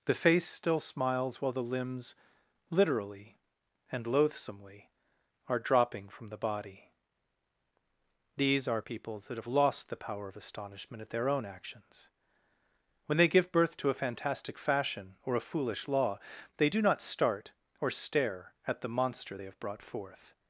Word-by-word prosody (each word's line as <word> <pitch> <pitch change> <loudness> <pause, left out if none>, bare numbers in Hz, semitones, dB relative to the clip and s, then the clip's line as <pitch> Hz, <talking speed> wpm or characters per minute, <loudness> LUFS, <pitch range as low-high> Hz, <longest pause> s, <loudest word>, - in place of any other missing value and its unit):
The - - +4
face 170 0 +6
still 165 -2 +1
smiles 130 -2 -1
while 135 -1 +1
the 130 0 -3
limbs, 125 0 -3 0.6
literally 105 - +1 0.5
and 115 -2 -5
loathsomely, 105 -8 0 0.6
are - - +1
dropping 120 -6 +3
from 110 +3 -15
the 105 0 -11
body. 105 -3 -5 1.5
These 140 -1 +3
are 115 -3 +1
peoples 110 -2 -9
that 125 - -7
have 115 - -8
lost 140 +3 +3
the - - -6
power 100 -3 -7
of 95 - -16
astonishment 105 +2 -8
at 110 - -13
their 115 +3 -1
own 140 -4 +1
actions. 95 -2 -12 1.0
When 150 - +1
they 175 0 +10
give 180 +2 +5
birth 170 -1 +4
to 140 - +1
a 135 - +2
fantastic 135 +2 -3
fashion 135 -10 0
or 125 - 0
a 120 - +2
foolish 140 -6 -3
law, 135 -8 +1 0.4
they 150 - +5
do 220 +7 +1
not 200 -2 +4
start - - +1 0.3
or - - +1
stare 90 -1 0
at - - -2
the 125 - -4
monster 125 -4 -2
they 95 0 -9
have 95 0 -15
brought 100 +1 -7
forth. - - -11
125 Hz, 160 wpm, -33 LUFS, 105-140 Hz, 1.5 s, they